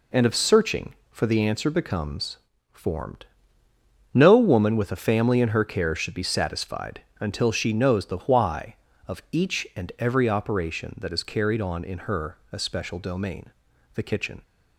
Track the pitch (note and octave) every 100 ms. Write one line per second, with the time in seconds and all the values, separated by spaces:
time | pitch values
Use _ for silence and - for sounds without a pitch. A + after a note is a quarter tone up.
0 | _ B2+ A#2 - - A3 G#3+ - - -
1 | _ - A2+ A2 G#2+ G#2+ D#3 E3+ - F#2
2 | D2+ C#2+ - - _ _ _ _ G2+ D#2
3 | G#1 G1+ - _ _ _ _ _ _ _
4 | _ A#2+ D#3+ A#3 A3 A#2 G#2+ A2 G2+ F#2
5 | - A2+ A#2 B2 A#2 A2 G#2+ G2+ E2 -
6 | - - F#2 - D#2 - - - G1+ -
7 | _ _ G#2+ - A#2+ G#2+ A#2+ A2 C3+ G#2+
8 | - F2+ - B2 G2 D2+ - - _ _
9 | - F#2 _ D#3+ F#3+ - - - F2 -
10 | A#2+ C3 A#2+ G#2 - G2+ E2 - D#2+ -
11 | - E2+ - A2+ G#2+ A2+ F#2+ E2+ E2+ F2+
12 | - F#2+ D#2 - _ - - F#2 - F2+
13 | F#2 F2+ G2+ D#2 - _ _ _ _ -
14 | - G#2 - G2 _ _ _